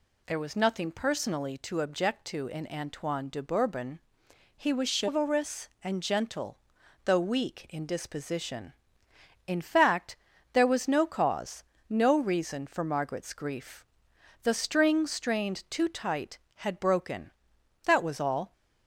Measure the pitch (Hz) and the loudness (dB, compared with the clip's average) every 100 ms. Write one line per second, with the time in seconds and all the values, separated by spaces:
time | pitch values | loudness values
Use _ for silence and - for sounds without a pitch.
0 | _ _ - 160 151 208 226 226 165 - | _ _ -6 -6 -4 2 2 2 -8 -2
1 | 269 294 - 156 139 135 - 170 151 147 | -2 -2 -2 -2 -4 -8 -4 -2 -2 0
2 | 185 220 - 160 135 156 160 151 147 - | -2 -2 -8 -6 -6 -6 -8 -8 -8 -6
3 | 156 143 135 143 139 175 247 139 123 156 | -4 -4 -4 -8 -2 0 0 -2 -8 -10
4 | _ _ _ - _ _ 294 262 254 - | _ _ _ -20 _ _ -2 0 0 0
5 | 302 294 294 294 294 - - _ 190 190 | 0 0 2 0 -2 -10 -14 _ -4 -4
6 | - 202 226 - 104 - _ _ _ _ | 0 -2 -2 -6 -8 -10 _ _ _ _
7 | - 185 180 254 247 - - 160 156 175 | 2 2 4 0 -2 -6 -12 -10 -6 -6
8 | - 151 - 170 - 120 101 _ _ _ | -6 -10 -4 -4 -4 -10 -12 _ _ _
9 | _ _ - _ - 175 - 330 285 175 | _ _ -20 _ -6 -6 2 6 6 4
10 | - - _ _ _ 254 247 254 - 285 | -4 -20 _ _ _ 4 6 4 2 2
11 | 320 - 151 80 - - _ _ _ 220 | 2 2 2 2 -6 -16 _ _ _ 4
12 | 240 302 226 175 160 143 139 - 160 147 | 6 6 4 0 -2 -8 -8 -4 -2 0
13 | 143 135 - - 147 131 - - _ _ | -2 -6 -10 -8 -6 -6 -10 -20 _ _
14 | _ _ - _ 240 226 - 311 311 311 | _ _ -20 _ -2 0 0 4 6 4
15 | 311 - 247 220 202 185 - - 330 - | 0 -2 -2 -2 -2 -6 -8 -2 -2 -2
16 | 208 151 - - _ _ 214 180 190 180 | -2 -2 -4 -14 _ _ -6 0 2 2
17 | - 104 73 _ _ _ _ _ - 320 | 0 -10 -10 _ _ _ _ _ 2 2
18 | 165 143 143 135 190 _ _ _ | 2 -2 0 0 -4 _ _ _